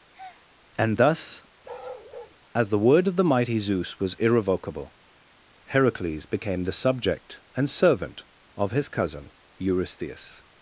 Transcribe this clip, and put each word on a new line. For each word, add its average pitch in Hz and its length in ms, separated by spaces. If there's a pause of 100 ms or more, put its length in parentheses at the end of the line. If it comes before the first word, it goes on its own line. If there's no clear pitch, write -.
(760)
And 110 200
thus, 143 460 (1120)
as 117 160
the 104 80
word 143 300
of 180 80
the 190 80
mighty 123 340
Zeus 98 400
was 95 180
irrevocable, 98 800 (720)
Heracles 92 600
became 92 380
the 92 80
subject 120 680 (140)
and 139 120
servant 110 580 (300)
of 101 160
his 139 160
cousin 76 420 (280)
Eurystheus. 90 840 (180)